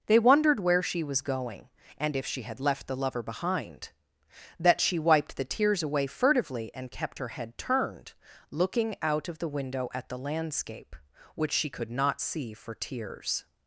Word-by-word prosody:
They 220 +2 +8
wondered 285 +3 +7
where 180 -1 +4
she 175 -2 -1
was 140 -2 0
going, 130 -5 -5 0.3
and 150 0 -1
if 135 0 -1
she 130 - -3
had 115 - -9
left 140 0 0
the 130 - -3
lover 130 -2 -2
behind, 170 +12 -4 0.7
that 175 +1 +6
she 175 - +3
wiped 155 -2 +4
the 135 - -3
tears 210 +4 +1
away 145 -2 0
furtively 140 - +1
and 130 -1 -9
kept - - -6
her 125 -3 -5
head 115 0 -9
turned, 260 +1 -1 0.4
looking 200 +7 0
out 155 +2 0
of 165 -2 -7
the 165 - -3
window 135 -3 -3
at 130 0 -6
the 125 - -6
landscape, 140 - -4 0.4
which 155 -1 -2
she 150 - +2
could 120 -4 -6
not 135 +3 +1
see 125 -9 -3
for 115 +1 -11
tears. 115 -3 -4
145 Hz, 180 wpm, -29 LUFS, 130-175 Hz, 0.7 s, They